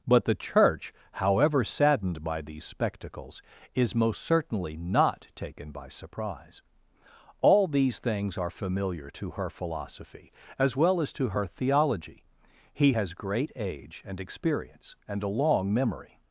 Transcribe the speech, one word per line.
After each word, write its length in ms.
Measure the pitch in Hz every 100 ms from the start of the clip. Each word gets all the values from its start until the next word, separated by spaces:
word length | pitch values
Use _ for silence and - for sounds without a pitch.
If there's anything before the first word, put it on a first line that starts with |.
| -
But 200 | 120
the 100 | -
Church, 580 | 107 - 208 160 80 - _ _
however 520 | - 98 98 151 147
saddened 580 | 107 - 147 135 95 78
by 180 | 80 80
these 240 | 76 78
spectacles, 800 | - - 110 - - 85 67 - _ - -
is 200 | - 120
most 280 | 117 113 104
certainly 540 | - 165 - 107 82 80
not 520 | 85 117 151 - -
taken 360 | - 78 - 78
by 180 | 71 71
surprise. 720 | - - - 107 85 - - _ _ _ _ _ - - _
All 260 | 139 202 185
these 320 | 143 135 -
things 380 | 131 104 101 95
are 140 | 87
familiar 600 | - 95 95 95 87 69
to 200 | - 95
her 180 | - 90
philosophy 840 | - 87 80 73 - - - - _ - -
as 180 | 135
well 260 | 131 170 185
as 120 | 151
to 160 | - 127
her 180 | 104 98
theology, 760 | - 127 139 151 98 - - _ _ _ _ _
he 220 | - 143
has 240 | 117 98
great 360 | 85 98 104 110 -
age 460 | 101 73 78 -
and 160 | 98 92
experience, 760 | 92 - 165 131 69 - - - -
and 140 | 101
a 60 | 101
long 440 | 107 151 117 98
memory. 460 | 110 131 76 - _ _